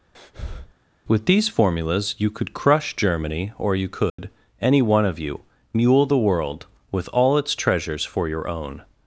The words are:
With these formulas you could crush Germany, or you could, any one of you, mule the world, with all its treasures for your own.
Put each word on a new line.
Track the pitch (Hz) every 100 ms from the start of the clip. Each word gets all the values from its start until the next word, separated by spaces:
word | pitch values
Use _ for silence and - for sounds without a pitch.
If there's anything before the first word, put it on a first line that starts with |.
| _ - - - - - - _ _ _ -
With | 107
these | 107 196 214
formulas | - 101 82 80 92 107 -
you | 107
could | - -
crush | - 139 151 -
Germany, | - 98 85 78 80 101 -
or | 101
you | 95 95
could, | - 98 - - _ _ _
any | 117 139
one | 117 107
of | 104 82
you, | 76 71 - _ _
mule | 113 120 135
the | 139 139
world, | 107 87 73 76 - _ _
with | 95 -
all | 123 127 147
its | 143
treasures | - - 90 82 76
for | - 101 82
your | 78 -
own. | 85 71 73 - _